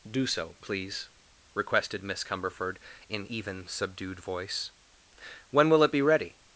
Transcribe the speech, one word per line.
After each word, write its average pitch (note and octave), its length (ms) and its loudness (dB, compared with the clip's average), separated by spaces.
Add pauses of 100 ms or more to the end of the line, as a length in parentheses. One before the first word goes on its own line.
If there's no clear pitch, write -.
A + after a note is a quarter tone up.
"Do B2+ 160 0
so, E2 360 -4
please," G2 480 -6 (440)
requested G2+ 500 0
Miss G2 200 -6
Cumberford, F#2 540 -4 (320)
in G#2 180 -6
even, G2 420 -8
subdued F#2 520 -6
voice. F#2 540 -8 (800)
"When D3+ 180 6
will D#3 140 8
it D3 80 6
be C#3+ 100 2
ready?" C#3+ 360 4 (180)